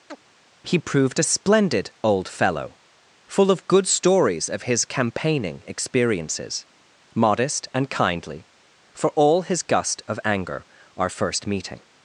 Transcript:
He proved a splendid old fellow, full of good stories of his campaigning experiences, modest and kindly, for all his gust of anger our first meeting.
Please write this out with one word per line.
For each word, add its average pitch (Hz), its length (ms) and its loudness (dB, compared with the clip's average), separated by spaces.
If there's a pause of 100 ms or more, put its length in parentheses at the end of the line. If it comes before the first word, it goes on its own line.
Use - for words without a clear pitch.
(640)
He 175 140 0
proved 135 400 0
a 160 40 2
splendid 185 680 2 (120)
old 98 240 2
fellow, 82 520 -2 (480)
full 196 240 4
of - 160 -2
good 190 180 4
stories 143 640 2
of 87 140 -6
his 120 240 0
campaigning 120 800 -2
experiences, 92 1000 -2 (480)
modest 113 600 2
and 135 160 0
kindly, 87 580 -4 (460)
for - 160 -2
all 156 320 4
his 175 200 -4
gust - 460 -2
of 110 180 -6
anger 92 400 -2 (320)
our 92 140 -2
first - 380 -4
meeting. 95 340 -6 (240)